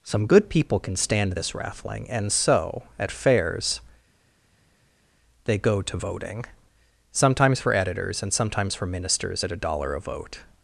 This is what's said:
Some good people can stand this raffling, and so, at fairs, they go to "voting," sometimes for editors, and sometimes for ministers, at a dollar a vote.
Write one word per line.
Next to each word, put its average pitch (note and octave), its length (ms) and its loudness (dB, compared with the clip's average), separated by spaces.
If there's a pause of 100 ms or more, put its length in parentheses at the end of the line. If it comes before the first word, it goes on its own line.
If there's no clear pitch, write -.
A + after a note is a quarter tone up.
Some G#2+ 240 0
good F#3+ 220 6
people B2 300 2
can F#2+ 160 -4
stand G2+ 380 0
this E2+ 240 -4
raffling, - 540 -8
and G#2 220 -4
so, F2 540 2 (140)
at G#2 120 -2
fairs, E2+ 720 2 (1600)
they G#2+ 120 2
go G2+ 240 0
to - 160 -6
"voting," F#2 500 -8 (680)
sometimes C3+ 480 4
for A#2+ 120 2
editors, F#2 500 -2
and G2+ 100 -2
sometimes G#2 420 0
for F#2+ 120 -4
ministers, F2+ 580 -2
at F2+ 80 -4
a F2 60 -6
dollar D2 360 -2
a C#2 80 -4
vote. - 400 -10 (220)